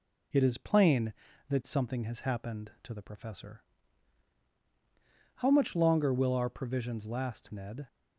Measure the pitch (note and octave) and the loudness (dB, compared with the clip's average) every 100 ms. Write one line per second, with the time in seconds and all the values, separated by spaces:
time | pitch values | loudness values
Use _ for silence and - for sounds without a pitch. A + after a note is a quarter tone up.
0 | _ _ _ C#3 C3 A#2+ - G#3 F#3 C3 | _ _ _ 2 2 0 0 6 6 4
1 | A2+ - - - _ C#3 - C#3+ B2 B2 | 0 -6 -20 -20 _ -2 0 -2 -2 -2
2 | A2+ A#2+ C3+ A#2+ A#2+ A2 G#2 _ - G#2 | -4 -4 -4 -4 -4 -8 -10 _ -10 -10
3 | - G#2+ A2+ G#2 G#2+ G#2 _ _ _ _ | -10 -12 -10 -12 -14 -18 _ _ _ _
4 | _ _ _ _ _ _ _ _ _ _ | _ _ _ _ _ _ _ _ _ _
5 | _ _ _ _ C4 C#4+ - E3+ E3 E3 | _ _ _ _ 4 4 4 2 4 4
6 | D3 B2+ C3 B2+ B2 - B2 B2+ A#2+ A2+ | 2 2 2 0 -2 -4 -4 -4 -4 -6
7 | G#2+ A#2+ C3 - - G#2 G2 A#2+ C3+ _ | -6 -4 -6 -8 -12 -10 -10 -10 -14 _
8 | _ | _